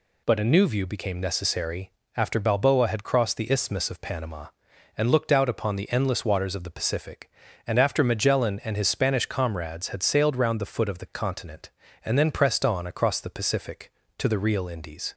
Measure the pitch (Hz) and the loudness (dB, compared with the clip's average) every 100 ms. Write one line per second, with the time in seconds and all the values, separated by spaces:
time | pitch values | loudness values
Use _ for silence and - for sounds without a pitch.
0 | _ _ - 110 107 165 196 107 92 107 | _ _ 0 2 4 4 4 0 -2 -4
1 | 98 90 92 - 98 - 82 87 98 _ | -6 -4 -4 -2 -2 -2 -4 -6 -10 _
2 | _ - 110 113 107 101 135 135 113 104 | _ -4 0 0 0 2 4 4 2 -2
3 | - 127 113 - 110 131 - 95 - 90 | 0 2 2 -2 0 0 0 -4 -4 -8
4 | - 85 80 78 78 _ _ _ _ - | -8 -8 -6 -10 -14 _ _ _ _ -2
5 | 117 151 - 139 131 - 107 101 104 123 | 2 2 4 2 4 0 -2 -2 -2 0
6 | 135 120 107 98 95 90 87 - - 92 | 0 0 2 0 0 -4 -8 -6 -4 -4
7 | - 80 - _ - - - 113 143 - | -6 -16 -20 _ -20 -16 0 2 4 4
8 | 127 113 135 139 117 98 110 104 101 - | 2 4 4 4 2 -2 -4 -2 -2 0
9 | 135 131 - - 127 98 82 82 - 98 | 0 0 -2 -2 -2 -2 -6 -8 -8 -4
10 | - 147 151 127 120 110 104 - 107 90 | 0 2 2 2 0 0 -4 -2 -2 -2
11 | - - 104 92 82 78 - _ - - | -10 -4 -4 -4 -10 -14 -18 _ -20 -14
12 | - 127 156 - 139 - 127 92 87 - | -2 2 2 4 2 4 0 0 -4 0
13 | 113 - - - - 104 - 85 - _ | 0 0 -8 -6 -4 -4 -6 -14 -16 _
14 | _ - 120 104 107 104 90 82 78 82 | _ -4 -2 0 0 0 -2 -8 -10 -10
15 | - | -10